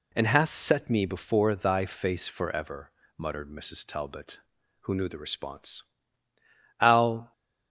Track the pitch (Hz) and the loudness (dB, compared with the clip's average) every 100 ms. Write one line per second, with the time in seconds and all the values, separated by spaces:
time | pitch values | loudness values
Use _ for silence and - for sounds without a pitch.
0 | _ - 110 139 156 - - 139 - 113 | _ -2 4 4 4 2 4 2 2 0
1 | 95 92 - 110 107 98 98 92 95 - | 2 -4 0 2 2 2 0 0 -2 -2
2 | 95 90 - - 87 80 76 71 67 _ | -2 -2 -6 -6 -4 -4 -8 -12 -14 _
3 | _ - 80 73 73 76 - - - 76 | _ -8 -6 -6 -10 -12 -10 -12 -10 -8
4 | 71 73 - - _ _ _ _ - 95 | -8 -10 -14 -20 _ _ _ _ -4 -4
5 | 92 76 73 - 69 69 - - _ _ | -4 -6 -8 -8 -10 -12 -14 -14 _ _
6 | _ _ _ _ _ _ _ _ 117 117 | _ _ _ _ _ _ _ _ 6 6
7 | 117 113 117 _ _ _ _ | 4 0 -10 _ _ _ _